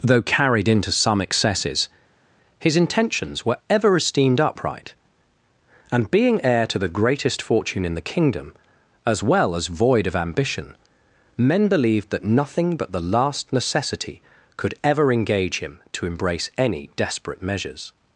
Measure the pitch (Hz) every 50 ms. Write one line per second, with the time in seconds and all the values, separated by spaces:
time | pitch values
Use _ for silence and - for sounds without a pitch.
0 | - 117 127 120 107 - - - 143 135 120 107 92 110 110 107 90 101 - -
1 | - 120 107 101 92 - - - - 110 95 - - - - - - - _ _
2 | _ _ _ _ _ _ _ _ _ _ _ _ - 165 147 175 170 - - 226
3 | 226 220 - - - 76 71 - - 113 120 - _ _ 196 214 214 208 185 160
4 | - - - 143 135 131 127 123 156 139 - - - - - - - - - _
5 | _ _ _ _ _ _ _ _ _ _ _ _ _ _ _ _ _ _ - 123
6 | 110 - - 202 247 254 226 202 - 127 120 117 113 107 - 98 98 90 82 101
7 | 107 120 143 139 - 131 - - - - 120 107 - - - 101 92 85 82 82
8 | - - - 180 165 143 101 73 69 - - _ _ _ _ _ _ _ _ _
9 | _ 120 110 98 101 110 175 196 165 101 85 87 82 - 87 80 113 127 131 110
10 | 87 92 85 90 82 85 82 - 135 - - - 73 67 - _ _ _ _ _
11 | _ _ _ _ _ _ _ - 120 131 160 202 214 202 196 160 123 113 110 107
12 | - _ - 87 - 101 113 131 143 - - - 170 175 175 - - - 92 90
13 | 85 87 101 117 131 143 139 - - _ - 123 - - - 156 - - - -
14 | - - - - _ _ _ _ _ _ _ - - 98 - _ - 147 147 147
15 | 151 135 123 117 107 95 104 98 92 87 - - 78 73 71 - _ _ - -
16 | - 90 85 82 98 90 87 85 - - _ - 131 120 92 73 71 - _ -
17 | 107 - - - _ - 71 - 92 92 101 95 - - 71 71 - - _ _
18 | _ _ _